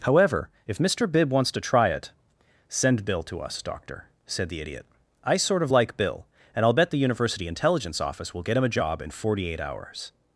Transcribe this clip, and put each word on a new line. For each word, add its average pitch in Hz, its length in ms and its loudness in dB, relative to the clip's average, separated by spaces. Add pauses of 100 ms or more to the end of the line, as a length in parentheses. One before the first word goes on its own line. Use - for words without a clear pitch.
However, 143 480 4 (160)
if 104 140 -6
Mister 190 280 0
Bib 156 240 2
wants 131 200 2
to 107 100 -6
try 117 280 4
it" 73 220 -4 (580)
"Send 123 360 0
Bill 95 180 -2
to 87 160 -8
us, - 220 -8
Doctor," - 440 -10 (200)
said - 240 -4
the 85 100 -8
Idiot. 76 280 -10 (360)
"I 147 120 2
sort 185 260 0
of 135 120 2
like 120 260 4
Bill 90 300 -2 (280)
and 113 120 4
I'll 117 60 6
bet 160 180 4
the 139 140 2
University 113 420 0
Intelligence 107 520 0
Office 76 360 -6
will 90 80 -6
get 110 140 0
him 131 60 4
a 117 120 0
job 78 260 -2
in 73 80 -8
forty 98 400 -2
eight 78 120 -6
hours. 64 520 -10 (220)